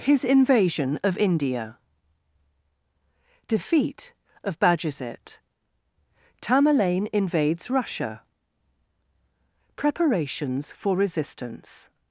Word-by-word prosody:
His 280 Hz, -1 st, +3 dB
Invasion 205 Hz, -, +4 dB
of 200 Hz, -3 st, +1 dB
India. 130 Hz, -, -1 dB, 1.7 s
Defeat 325 Hz, -, -1 dB, 0.3 s
of 195 Hz, -6 st, -4 dB
Bajazet. 150 Hz, -8 st, -1 dB, 1.0 s
Tamerlane 230 Hz, -8 st, +3 dB
Invades 170 Hz, -3 st, 0 dB
Russia. 265 Hz, -1 st, -2 dB, 1.5 s
Preparations 155 Hz, -, -1 dB
for 195 Hz, -2 st, -2 dB
Resistance. 155 Hz, -, -3 dB
185 Hz, 65 wpm, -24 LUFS, -, 1.7 s, Invasion